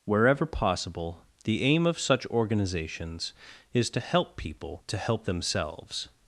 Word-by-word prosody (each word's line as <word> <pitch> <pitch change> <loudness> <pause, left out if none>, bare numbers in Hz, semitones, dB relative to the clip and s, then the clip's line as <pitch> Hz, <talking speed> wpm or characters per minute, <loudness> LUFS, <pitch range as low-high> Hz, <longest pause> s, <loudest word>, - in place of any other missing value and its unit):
Wherever 125 +9 +5
possible, 85 - -2 0.2
the 110 0 +1
aim 150 +6 +5
of 170 -1 +2
such 135 -2 +3
organizations 90 -7 -1 0.4
is 120 -1 +2
to - - -1
help 170 +7 +1
people 80 -3 -10
to - - -3
help 110 -1 -2
themselves. 90 -3 -2
110 Hz, 135 wpm, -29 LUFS, 85-130 Hz, 0.4 s, Wherever